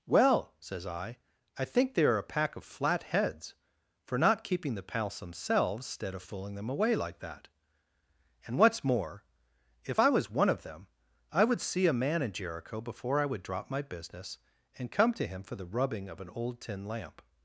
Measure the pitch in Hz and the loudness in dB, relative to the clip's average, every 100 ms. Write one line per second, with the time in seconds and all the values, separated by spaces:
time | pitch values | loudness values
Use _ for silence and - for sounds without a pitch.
0 | - 165 269 226 - _ - 92 90 85 | 4 6 6 4 0 _ -8 -6 -4 -6
1 | 98 120 _ _ _ - 135 247 262 - | -6 -10 _ _ _ -6 0 2 2 4
2 | 143 110 - 151 151 - - - 143 175 | 4 4 0 -2 -2 -4 -14 -2 0 0
3 | - 180 202 78 - - _ _ _ _ | 0 0 0 -4 -16 -18 _ _ _ _
4 | - 123 170 220 - 180 147 104 92 117 | -4 4 4 4 0 -2 0 -4 -2 -2
5 | 104 - 87 85 - 226 98 110 127 - | -2 -4 -12 -10 0 2 2 -2 -8 -6
6 | 101 92 - 98 98 101 110 143 220 190 | -6 -6 -6 -6 -6 -6 -4 0 0 0
7 | 85 - 87 76 - _ _ _ _ _ | -2 -6 -12 -12 -18 _ _ _ _ _
8 | _ _ _ _ - 131 220 - 139 120 | _ _ _ _ -6 4 4 6 2 2
9 | 80 98 _ _ _ _ _ _ - 135 | 0 -10 _ _ _ _ _ _ -2 4
10 | 254 247 117 110 202 110 85 78 92 _ | 6 4 2 2 2 2 -6 -14 -16 _
11 | _ _ _ 156 233 226 - 185 180 123 | _ _ _ 2 2 2 -2 2 2 4
12 | 131 165 123 92 90 82 - 113 120 - | 0 0 -2 -4 -6 -6 -6 -8 -8 -8
13 | 120 143 147 110 95 95 - 135 143 87 | -2 0 0 -4 -4 -6 -4 -6 -6 -10
14 | - 90 95 - _ _ _ - 123 - | -10 -12 -12 -16 _ _ _ -10 -6 2
15 | 233 226 101 92 95 104 90 113 131 110 | 2 4 -4 -4 -8 -8 -4 -2 0 -2
16 | 95 87 90 120 117 120 - 98 101 113 | -6 -10 -8 -4 -6 -6 -8 -6 -6 -6
17 | 80 - _ _ | -8 -14 _ _